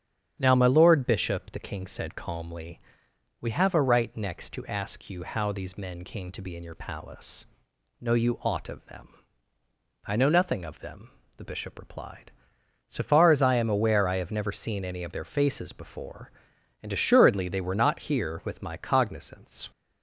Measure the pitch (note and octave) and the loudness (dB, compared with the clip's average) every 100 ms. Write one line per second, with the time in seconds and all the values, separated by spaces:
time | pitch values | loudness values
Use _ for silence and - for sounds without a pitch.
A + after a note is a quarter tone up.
0 | _ _ _ _ C3 B2+ B2+ C#3+ E3+ D#3+ | _ _ _ _ 4 6 6 8 8 6
1 | B2 A2 - F#2+ - - - G2 F#2 - | 4 0 0 -2 -4 -10 -8 -8 -4 -4
2 | E2 - - E2+ E2 E2+ E2 E2 _ _ | -4 -6 -6 -6 -6 -8 -10 -14 _ _
3 | _ _ _ _ A#2 A2+ F#3+ E3+ C3+ B2 | _ _ _ _ -4 0 2 2 4 2
4 | A#2 A#2 G2+ - - - - G#2 F#2+ - | 2 -4 -6 -6 -8 -8 -6 -4 -4 -6
5 | - F2+ E2 A2+ G#2 G2 F#2 - F#2+ F2 | -8 -10 -6 -2 -2 -2 -6 -8 -10 -10
6 | F2+ G#2 F2+ F#2 G2 E2+ E2+ E2 - D#2+ | -10 -10 -8 -8 -8 -8 -10 -10 -10 -10
7 | - - - - - _ _ _ _ _ | -10 -10 -10 -10 -12 _ _ _ _ _
8 | A#2 A#2+ A#2+ A#2 A2+ E2+ - D#2+ - - | 0 2 2 0 -2 -2 -6 -14 -14 -18
9 | - - _ _ _ _ _ _ _ _ | -18 -20 _ _ _ _ _ _ _ _
10 | - G#2+ C3+ E3+ F3 G#2 D#2+ - D#2+ D2 | -4 0 4 2 2 -4 -6 -10 -12 -12
11 | A#2 _ _ - - - - - - - | -20 _ _ -16 -10 -8 -8 -14 -14 -12
12 | C#2 - - _ _ _ _ _ _ - | -12 -14 -20 _ _ _ _ _ _ -8
13 | - D3+ E3+ C#3+ C3 B2 A#2 G#2 A2 G#2+ | 4 6 8 6 4 2 2 2 4 4
14 | F#2 F#2+ F2+ G#2+ G#2 - - G2+ F#2 F2+ | 2 0 -2 -4 -4 -4 -4 -4 -4 -6
15 | F2 D#2+ D#2+ - C#3+ - D#2+ - D#2+ - | -6 -8 -4 0 2 0 -4 -12 -14 -10
16 | C#2 - B2 _ _ _ _ _ G#2+ G2+ | -10 -12 -18 _ _ _ _ _ -6 -2
17 | - B3 E3 G2+ F2+ F#2+ F2+ G2+ B2+ D#3+ | 6 8 8 6 -2 -2 -2 2 0 0
18 | - C#3 E2 E2 G#2 - F2 E2 - C3 | -4 -2 -2 -4 -8 -8 -8 -8 0 2
19 | A2+ D#2 - - - - - _ _ _ | 2 -2 -6 -6 -12 -10 -10 _ _ _